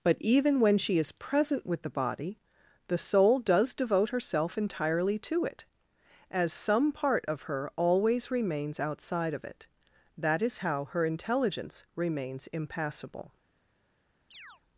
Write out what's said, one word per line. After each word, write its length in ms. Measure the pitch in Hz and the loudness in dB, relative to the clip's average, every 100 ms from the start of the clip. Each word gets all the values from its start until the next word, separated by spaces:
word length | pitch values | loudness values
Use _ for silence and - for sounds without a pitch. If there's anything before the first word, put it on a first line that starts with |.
But 140 | 175 160 | 4 2
even 400 | 214 262 285 277 | 4 4 4 4
when 180 | 214 208 | 4 4
she 200 | - 175 | 2 0
is 140 | 151 | 0
present 540 | - - 285 294 285 | -8 -2 0 0 -2
with 180 | - 170 | -2 -6
the 60 | 151 | -4
body, 500 | - 123 - 160 220 _ _ _ _ - | -2 -2 -2 -8 -10 _ _ _ _ -4
the 100 | 175 | -4
soul 420 | - 202 196 254 | 2 6 6 6
does 340 | 220 180 262 | 4 4 2
devote 360 | - 247 190 220 | -2 0 2 2
herself 480 | 247 - 156 165 - | -2 -2 -2 -2 -2
entirely 640 | 208 - 156 165 190 214 | -4 -2 0 0 0 -2
to 260 | - 330 | -2 -2
it, 200 | - - - _ _ _ _ _ _ | -2 -6 -20 _ _ _ _ _ _
as 220 | 185 170 | -2 -2
some 400 | - - 214 294 | -2 0 2 2
part 320 | - 285 233 - | 0 0 0 -2
of 160 | 151 | -6
her 280 | - 139 143 | -4 -6 -4
always 560 | - 175 185 220 240 - | 0 2 4 2 0 -2
remains 480 | 247 214 151 147 151 | -2 0 -2 -4 -4
outside 540 | 151 147 - 175 165 | -6 -6 -4 -2 -2
of 100 | 147 | -4
it; 240 | - - - _ _ _ _ - | -10 -16 -20 _ _ _ _ -4
that 240 | 156 160 | 0 0
is 180 | 233 - | -2 -2
how 260 | 180 143 | -2 -2
her 200 | 143 175 | -2 0
intelligence 760 | 160 160 - 254 233 143 - - _ | 0 -2 -2 0 0 -2 -10 -14 _
remains 520 | - 175 151 131 135 - | -4 -2 -2 -6 -8 -8
impassible. 840 | 165 151 - 151 - - - - _ _ _ _ _ _ _ _ _ _ - 508 403 _ | -8 -6 -4 -6 -6 -12 -12 -14 _ _ _ _ _ _ _ _ _ _ -20 -20 -20 _